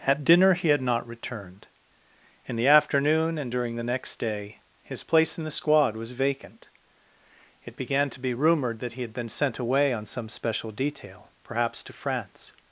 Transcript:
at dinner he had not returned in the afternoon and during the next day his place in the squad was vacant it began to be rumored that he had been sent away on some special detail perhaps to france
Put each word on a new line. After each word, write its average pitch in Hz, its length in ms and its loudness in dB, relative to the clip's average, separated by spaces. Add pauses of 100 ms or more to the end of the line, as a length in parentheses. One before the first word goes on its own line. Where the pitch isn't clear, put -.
at 143 160 0
dinner 175 300 6
he 170 160 0
had 147 120 4
not 123 260 0
returned 104 600 -10 (800)
in 123 100 -6
the 117 120 2
afternoon 151 720 4
and 131 140 -4
during 120 260 -2
the 117 80 -4
next 123 340 -4
day 104 440 -4 (200)
his - 220 -6
place 160 340 4
in 160 60 -6
the 156 80 -4
squad 147 440 2
was 113 160 -6
vacant 123 560 -4 (960)
it 120 120 -10
began 139 360 -2
to - 80 -12
be 127 140 -2
rumored 131 480 0
that 123 140 -6
he 127 80 -6
had 117 100 -6
been 117 160 -6
sent 131 300 -2
away 135 340 2
on 107 140 -4
some 113 220 -4
special 113 440 -4
detail 131 600 -6 (120)
perhaps 117 400 -2
to - 80 -12
france - 600 -6 (200)